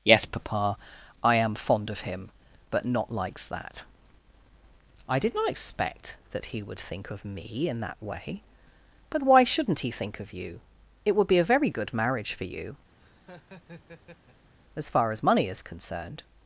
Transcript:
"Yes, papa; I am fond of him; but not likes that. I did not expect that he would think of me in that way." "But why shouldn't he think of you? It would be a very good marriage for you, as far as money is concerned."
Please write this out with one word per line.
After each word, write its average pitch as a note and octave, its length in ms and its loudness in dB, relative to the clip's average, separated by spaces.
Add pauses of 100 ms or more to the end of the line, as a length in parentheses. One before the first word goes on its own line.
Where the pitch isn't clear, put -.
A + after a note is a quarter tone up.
"Yes, A2 220 4
papa; G2+ 520 -4 (460)
I A#2 120 4
am A2+ 180 2
fond G#2+ 360 0
of G#2+ 120 -8
him; F#2+ 300 -8 (400)
but - 140 0
not A#2+ 260 -2
likes F#2+ 340 -4
that. - 380 -10 (1200)
I C3 120 0
did A3+ 160 0
not A4 140 0
expect - 680 -2 (140)
that - 160 -6
he A2 140 -6
would G#2 180 -10
think - 320 -10
of G2+ 120 -10
me G#2+ 460 -6
in A#2+ 120 -4
that - 200 -8
way." G2+ 400 -8 (680)
"But D4 140 -2
why C4 200 10
shouldn't A#3+ 380 2
he B2 100 -2
think G#2 280 -6
of G2+ 140 -12
you? F2+ 280 -10 (440)
It G3+ 100 4
would G3+ 120 6
be F#3 100 6
a F3 60 6
very B3 260 4
good A2 240 -4
marriage A2+ 400 0
for - 120 -6
you, F2 320 -8 (2000)
as D#3 140 0
far A#2 220 4
as G#2 120 -2
money F3+ 240 4
is F#2 140 0
concerned." F2 640 -4 (220)